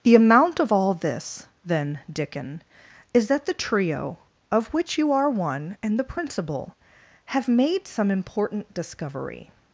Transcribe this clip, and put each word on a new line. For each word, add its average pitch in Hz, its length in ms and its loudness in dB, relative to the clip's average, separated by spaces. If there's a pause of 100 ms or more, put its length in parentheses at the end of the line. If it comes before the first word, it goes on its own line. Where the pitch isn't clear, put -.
"The 233 120 10
amount 240 440 6
of 277 120 2
all 196 220 2
this, 156 540 -6 (160)
then, 147 360 -2 (120)
Dickon, 143 520 -8 (500)
is 226 140 4
that 285 180 0
the 370 80 -4
trio, 160 680 -2 (320)
of 226 220 0
which 330 240 -2
you 302 140 2
are 277 180 2
one, 165 540 -4
and 214 160 0
the 262 60 -2
principal, 170 720 -8 (500)
have 262 220 -2
made 277 380 2
some 202 240 -2
important 202 600 -4
discovery." 135 840 -10 (200)